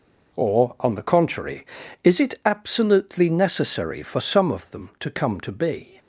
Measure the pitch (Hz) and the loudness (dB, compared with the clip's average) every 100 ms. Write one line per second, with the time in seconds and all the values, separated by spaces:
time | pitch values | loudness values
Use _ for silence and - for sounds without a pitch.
0 | _ _ _ - 117 110 123 - 127 101 | _ _ _ -2 0 2 2 0 -2 -2
1 | - 175 165 - 143 139 - - - - | 2 2 2 -2 -8 -12 -14 -20 -20 2
2 | 175 180 269 - 214 208 - - 214 196 | 2 4 0 0 -2 -2 -4 -2 4 2
3 | - - 175 165 190 - 147 - 82 - | 2 0 2 2 0 0 -4 -4 -6 -8
4 | - 131 - 196 180 95 - 98 92 _ | -6 -6 2 2 2 -2 -8 -16 -16 _
5 | - - 135 95 - 104 165 120 - - | -10 -4 -2 -2 -8 -4 -4 -4 -14 -20